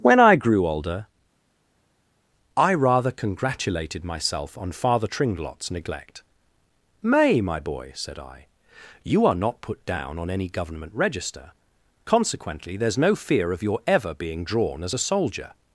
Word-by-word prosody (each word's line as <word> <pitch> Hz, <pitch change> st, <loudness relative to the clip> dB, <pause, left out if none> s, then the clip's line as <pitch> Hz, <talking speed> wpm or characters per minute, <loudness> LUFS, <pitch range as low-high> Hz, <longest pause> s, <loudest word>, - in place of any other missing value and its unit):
"When 250 Hz, -, +8 dB
I 220 Hz, -4 st, +11 dB
grew 110 Hz, -, +3 dB
older, 85 Hz, +5 st, -4 dB, 1.5 s
I 180 Hz, -, +6 dB
rather 130 Hz, -5 st, +4 dB
congratulated 100 Hz, -, -4 dB
myself 85 Hz, -3 st, -3 dB
on 90 Hz, -2 st, -8 dB
Father 120 Hz, -1 st, +1 dB
Tringlot's 110 Hz, -, -3 dB
neglect. 85 Hz, -3 st, -9 dB, 0.8 s
'May, 280 Hz, -, +5 dB
my 85 Hz, -5 st, -3 dB
boy,' 75 Hz, -, -8 dB
said -, -, -8 dB
I, 65 Hz, 0 st, -18 dB, 0.6 s
'you -, -, +3 dB
are -, -, +5 dB
not -, -, -3 dB
put -, -, -9 dB
down 70 Hz, +5 st, -6 dB
on 85 Hz, +1 st, -6 dB
any 95 Hz, 0 st, -3 dB
government 80 Hz, -3 st, -8 dB
register, -, -, -3 dB, 0.5 s
consequently 90 Hz, +3 st, -1 dB
there's 115 Hz, +6 st, 0 dB
no 200 Hz, +3 st, +5 dB
fear 85 Hz, -, 0 dB
of 95 Hz, +2 st, -5 dB
your 105 Hz, -, -1 dB
ever -, -, +2 dB
being 85 Hz, 0 st, -7 dB
drawn 90 Hz, -3 st, -2 dB
as 90 Hz, -, -3 dB
a 130 Hz, -, -2 dB
soldier. 195 Hz, +7 st, -1 dB
95 Hz, 145 wpm, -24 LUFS, 85-125 Hz, 1.5 s, I